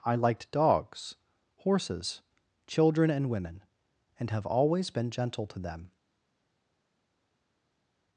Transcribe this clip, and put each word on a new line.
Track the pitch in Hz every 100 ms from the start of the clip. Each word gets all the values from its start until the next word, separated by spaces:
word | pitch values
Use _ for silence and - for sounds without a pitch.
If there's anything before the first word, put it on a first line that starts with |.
I | 117
liked | 120 120 117 -
dogs, | 143 156 87 - - - - _ _ _ _
horses, | 190 196 - 85 - - _ _ _ _
children | - - 160 156 160
and | 139 135
women, | 110 85 90 _ _ _ _ _ _
and | 113
have | 110 101
always | 120 147 175 185
been | - 120
gentle | 123 123 -
to | 107 95
them. | 87 82 92 _ _ _ _ _ _ _ _ _ _ _ _ _ _ _ _ _ _ _ _ _ _